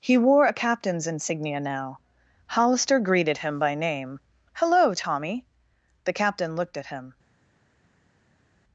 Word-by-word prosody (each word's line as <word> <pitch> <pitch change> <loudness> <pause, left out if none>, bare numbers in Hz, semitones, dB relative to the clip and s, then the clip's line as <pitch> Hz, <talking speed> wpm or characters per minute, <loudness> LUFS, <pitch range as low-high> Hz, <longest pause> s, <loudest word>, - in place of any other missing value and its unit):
He 255 0 +5
wore 275 +4 +6
a - - +2
captain's 215 -9 -2
insignia 155 -2 -4
now. 135 -1 -7 0.5
Hollister 250 +3 +3
greeted 180 - +2
him 150 -2 -5
by 150 -1 +1
name. 140 -4 -5 0.3
"Hello, 335 - +4
Tommy." 180 - -4 0.6
The 185 - -1
captain 200 -5 -1
looked 175 +1 -5
at 140 -1 -9
him. 130 -2 -12
170 Hz, 125 wpm, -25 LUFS, 145-235 Hz, 0.6 s, wore